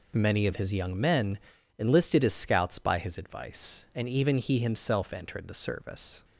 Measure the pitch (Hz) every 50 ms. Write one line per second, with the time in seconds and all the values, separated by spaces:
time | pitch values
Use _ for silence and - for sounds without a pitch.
0 | _ _ - 117 104 107 104 104 104 101 92 - 101 95 101 95 90 92 92 95
1 | 120 165 175 135 110 98 98 - - - - _ _ _ _ - 113 117 135 175
2 | 175 - - 156 135 107 - - - - 110 90 90 - - - - - 90 85
3 | - 92 85 - 92 - - - - - - - - - - - - _ _ 131
4 | 117 123 127 135 135 147 139 127 - - 135 120 120 117 110 - - - 113 101
5 | 90 - - 92 - - - - 87 85 - - - - - - - - - -
6 | - - - - - _ _